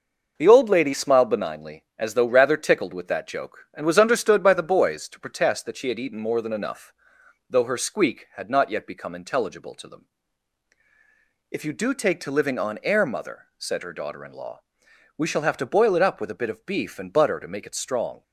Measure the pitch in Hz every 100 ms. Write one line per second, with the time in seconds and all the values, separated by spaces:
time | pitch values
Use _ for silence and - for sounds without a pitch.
0 | _ _ _ _ 165 247 226 185 143 135
1 | - 131 120 110 85 78 78 78 _ -
2 | 113 113 120 127 139 151 - 165 95 90
3 | 87 82 - 80 65 - - - 156 165
4 | 220 233 - 208 190 175 165 185 98 78
5 | - - 127 - 160 107 - - 131 113
6 | 131 107 110 117 113 107 82 - - _
7 | _ _ _ _ _ 127 120 123 - 214
8 | 151 - - - 95 135 92 101 - 92
9 | 90 87 90 139 98 82 - - - -
10 | _ _ _ _ _ _ _ _ _ _
11 | _ _ _ _ _ 151 151 139 240 269
12 | 202 170 151 139 143 123 104 104 156 208
13 | 170 87 - - _ _ - 87 87 80
14 | 73 73 71 65 60 55 _ _ _ _
15 | _ - 165 170 151 - 127 190 233 175
16 | 185 - 104 104 113 104 - 190 98 -
17 | 92 147 139 82 80 87 - - - 123
18 | 85 60 _